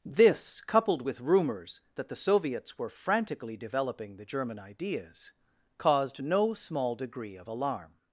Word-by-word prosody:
This, 455 -1 +8
coupled 220 - +2
with 130 0 -6
rumors 145 - 0
that - - -8
the - - -10
Soviets 190 -10 +1
were - - -6
frantically 160 - -3
developing 115 -3 -6
the 105 +2 -17
German 120 0 -6
ideas, 185 - -7 0.4
caused 140 -4 +1
no 195 +10 +1
small 135 - 0
degree 115 -6 -10
of 90 +4 -19
alarm. 115 - -6
135 Hz, 140 wpm, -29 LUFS, 115-185 Hz, 0.4 s, This